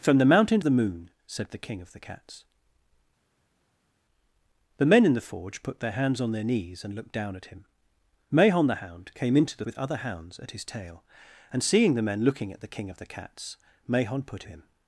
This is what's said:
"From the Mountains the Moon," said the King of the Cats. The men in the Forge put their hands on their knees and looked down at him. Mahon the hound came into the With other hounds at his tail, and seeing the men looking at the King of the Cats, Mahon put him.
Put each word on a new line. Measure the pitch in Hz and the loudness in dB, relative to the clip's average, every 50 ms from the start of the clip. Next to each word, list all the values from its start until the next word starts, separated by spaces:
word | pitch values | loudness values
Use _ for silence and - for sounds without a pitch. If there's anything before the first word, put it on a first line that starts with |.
"From | - - 139 | 4 4 4
the | 135 131 | 6 8
Mountains | 135 160 202 220 214 226 214 160 | 8 8 6 6 4 2 0 2
the | 151 | 2
Moon," | 131 123 113 101 87 85 85 - _ _ _ | 2 2 2 0 -2 -8 -14 -18 _ _ _
said | - - - 104 - | -14 -10 -10 -10 -10
the | - - | -12 -16
King | - - 117 92 | -12 -12 -12 -12
of | 90 - | -12 -16
the | _ 87 | _ -20
Cats. | - - 92 - _ - - - _ _ _ _ _ _ _ _ _ _ _ _ _ _ _ _ _ _ _ _ _ _ _ _ _ _ _ _ _ _ _ _ _ _ _ _ _ _ _ _ _ _ _ _ _ _ _ | -16 -16 -16 -16 _ -20 -20 -20 _ _ _ _ _ _ _ _ _ _ _ _ _ _ _ _ _ _ _ _ _ _ _ _ _ _ _ _ _ _ _ _ _ _ _ _ _ _ _ _ _ _ _ _ _ _ _
The | - 139 | 0 4
men | 147 196 240 233 | 6 6 8 8
in | 175 127 | 6 4
the | 117 | 2
Forge | - - - 87 90 98 - - | -2 -8 -12 -12 -12 -12 -14 -10
put | - 139 - _ | -12 -12 -8 _
their | - 113 | -8 -6
hands | 95 127 135 135 131 120 | -4 -2 -2 -2 -2 -2
on | 127 113 | -2 -4
their | 110 110 107 | -4 -4 -2
knees | 113 123 110 87 87 90 - - | -2 -2 -2 -4 -6 -14 -14 -12
and | 104 101 | -12 -10
looked | 110 113 - | -12 -12 -10
down | - 110 104 101 92 | -8 -8 -6 -6 -8
at | 92 - | -12 -14
him. | - 92 87 - _ _ _ _ _ _ _ _ _ _ _ _ _ | -18 -20 -20 -20 _ _ _ _ _ _ _ _ _ _ _ _ _
Mahon | 135 156 190 220 180 175 156 | 4 6 6 6 6 4 2
the | 131 107 | 2 0
hound | - 101 90 85 90 87 - _ | -2 -6 -14 -14 -16 -18 -20 _
came | - 135 123 127 | -4 -2 2 4
into | 147 156 - - | 4 4 2 -2
the | - - | -10 -10
With | 113 - | -10 -8
other | - 135 139 156 | -8 -8 -6 -6
hounds | 117 - 123 95 85 82 87 - - | -8 -6 -8 -8 -10 -12 -16 -16 -16
at | - - | -16 -14
his | - - | -14 -14
tail, | - - - 113 92 85 82 85 _ _ _ - - - - - _ _ | -14 -10 -12 -12 -12 -12 -16 -20 _ _ _ -20 -20 -20 -20 -20 _ _
and | - 127 | -4 -4
seeing | - - - 214 240 190 143 | 0 4 4 6 6 6 4
the | 117 | 2
men | 110 104 101 104 | 2 0 0 2
looking | 113 139 135 - - 95 | 2 2 2 2 -8 -8
at | - - | -8 -12
the | - - | -14 -12
King | - - 104 95 | -10 -10 -10 -10
of | 92 - | -12 -14
the | 107 | -16
Cats, | - - - 90 - _ - - - - _ _ _ _ _ _ | -14 -14 -14 -14 -14 _ -16 -16 -16 -16 _ _ _ _ _ _
Mahon | - 120 127 123 104 131 139 | -2 0 0 0 0 -4 -6
put | 135 - - 95 - | -6 -8 -12 -14 -14
him. | - 87 80 _ _ _ _ _ | -16 -18 -20 _ _ _ _ _